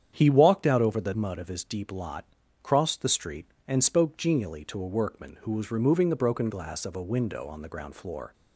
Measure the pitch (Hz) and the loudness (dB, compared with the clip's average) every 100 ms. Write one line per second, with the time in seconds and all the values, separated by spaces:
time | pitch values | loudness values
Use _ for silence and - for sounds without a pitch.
0 | _ - 147 139 165 196 - 127 113 104 | _ 4 6 8 8 6 2 4 2 0
1 | 95 104 104 85 82 90 - 107 101 92 | -4 -4 -4 -6 -8 -10 -6 -8 -6 -8
2 | 85 76 - _ _ _ - 139 156 - | -8 -10 -14 _ _ _ 2 2 2 -2
3 | 131 - 82 73 - _ - 131 - 170 | -2 -2 -4 -12 -14 _ -2 0 2 2
4 | 165 - 165 156 92 78 76 101 92 101 | 2 0 0 0 -2 -10 -10 -8 -4 -2
5 | 107 - - - 113 110 107 113 127 170 | -4 -6 -18 -12 -6 -4 -4 0 2 4
6 | 175 156 120 120 113 101 80 78 101 90 | 2 2 0 0 -4 -4 -8 -8 -8 -8
7 | 90 123 113 65 69 78 76 78 73 - | -4 -2 -2 -6 -10 -10 -10 -10 -12 -12
8 | 95 76 57 _ _ | -10 -10 -12 _ _